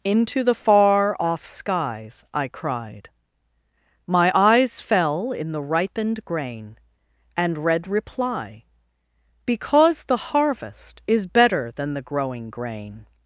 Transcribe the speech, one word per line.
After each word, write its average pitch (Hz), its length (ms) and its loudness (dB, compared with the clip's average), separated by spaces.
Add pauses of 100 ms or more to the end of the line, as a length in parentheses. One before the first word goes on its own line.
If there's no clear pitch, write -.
Into 226 400 0
the 240 120 2
far 202 640 4
off 165 260 -4
skies 123 840 -6
I 143 160 -2
cried. 117 600 -8 (960)
My 175 240 4
eyes 226 480 4
fell 180 520 0
in 160 180 -6
the 156 120 -4
ripened 196 640 -2
grain, 120 540 -8 (580)
And 170 280 -2
read 165 240 0
reply: 196 760 -4 (840)
because 302 600 2
the - 320 -4
harvest 285 720 -4
Is 220 180 2
better 180 500 2
than 143 200 -4
the 139 80 -6
growing 127 480 -4
grain. 110 560 -10 (180)